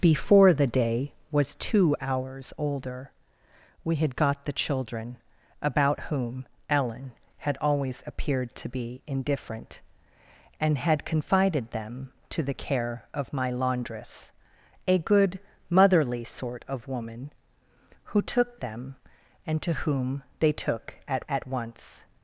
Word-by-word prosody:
Before 185 +4 +8
the 145 -4 +3
day 125 +2 0 0.2
was 145 -1 +2
two 180 -9 +4
hours 130 0 -4
older 135 -3 -4 0.7
we 165 0 +1
had 150 -4 0
got 140 -1 +1
the 145 - -2
children, 120 -4 -2 0.4
about 145 -1 +1
whom 130 -3 -3 0.2
Ellen 130 -3 0 0.3
had 145 -2 -1
always 140 -3 0
appeared 130 -3 -3
to - - -5
be 125 0 -6
indifferent, 135 -5 -4 0.8
and 155 -1 +2
had 155 +2 +1
confided 160 -5 +2
them 120 +4 -7 0.2
to 160 - 0
the 140 0 -2
care 120 -3 -3
of 140 -2 -5
my 130 -2 0
laundress, 125 0 -3 0.6
a 185 0 +5
good 195 +1 +4 0.3
motherly 170 -10 +6
sort 120 0 -4
of 135 -1 -6
woman, 125 +1 -7 0.7
who 205 - +2
took 245 +1 0
them 130 - -8 0.5
and 155 0 -1
to 170 - +1
whom 135 -1 -1 0.2
they 155 -1 +5
took 115 -6 -3
at 130 -3 -2
at 135 -2 -2
once. 115 -3 -5
135 Hz, 130 wpm, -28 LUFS, 125-150 Hz, 0.8 s, Before